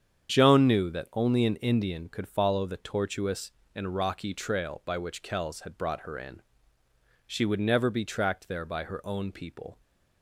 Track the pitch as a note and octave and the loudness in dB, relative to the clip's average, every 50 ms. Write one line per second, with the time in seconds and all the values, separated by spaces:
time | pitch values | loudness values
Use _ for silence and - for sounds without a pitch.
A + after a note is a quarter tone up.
0 | _ _ _ _ _ - - C3 C3 C#3 C#3 C#3 C3+ C3 A2+ G2+ F#2 F2 E2 E2+ | _ _ _ _ _ 0 4 8 8 10 10 10 8 6 6 4 2 0 -4 -6
1 | - - - A2 A#2 B2 B2 B2 A#2+ A2+ G#2 - - A#2+ A#2+ A#2 G2+ F#2+ F2 D#2+ | -8 -6 -4 0 2 2 4 4 2 2 0 0 0 2 2 2 2 -2 -4 -6
2 | E2 E2+ - - G2 - - - G2+ G2+ G2 G2 G2 F2+ F#2 - _ - - G2+ | -10 -10 -10 -10 -10 -6 -2 0 2 2 2 0 -2 -4 -6 -12 _ -4 -2 -2
3 | G2+ G2 - - G2+ G2 F#2+ - - - _ _ _ _ _ G2 G2+ F#2 F2+ F#2+ | -2 -2 -2 -4 -2 -2 -2 -4 -8 -14 _ _ _ _ _ -8 -6 -4 -2 -2
4 | F#2 F#2+ G2 - - G2+ F#2 - - - G#2+ F#2+ E2+ D2+ C#2+ - _ - F2 F2+ | -2 -2 -2 -4 -6 -8 -6 -6 -4 -2 -2 -2 -2 -4 -8 -8 _ -4 -4 -4
5 | F2 E2+ - - - - G#2+ F#2+ E2+ D#2 D#2 - - - D#2 - F2+ E2 D#2 - | -4 -6 -8 -10 -8 -6 -4 -4 -4 -4 -6 -10 -14 -14 -8 -4 -4 -4 -4 -4
6 | - - D2+ B1+ B1+ C2+ A#1+ - _ _ _ _ _ _ _ _ _ _ _ _ | -8 -10 -10 -8 -10 -10 -14 -16 _ _ _ _ _ _ _ _ _ _ _ _
7 | _ _ _ _ _ - - - A#2+ G#2 G#2 G2 G#2 A2 A#2 A#2+ A#2+ B2 G#2 A#2 | _ _ _ _ _ -12 -2 -2 0 0 0 0 2 2 2 4 2 2 0 -2
8 | G#2 - - - G#2 F#2+ F#2 - - _ F#2 E2+ E2 D#2+ E2 D#2+ D#2+ - F#2+ - | -4 -4 -2 0 0 0 0 -4 -6 _ -8 -6 -6 -6 -6 -6 -6 -6 -10 -8
9 | - G2 G2+ G2 G2 G2 - - F2 E2 _ - - - - _ _ _ _ _ | -6 -6 -4 -4 -4 -6 -8 -10 -14 -12 _ -12 -14 -14 -14 _ _ _ _ _
10 | _ _ _ _ | _ _ _ _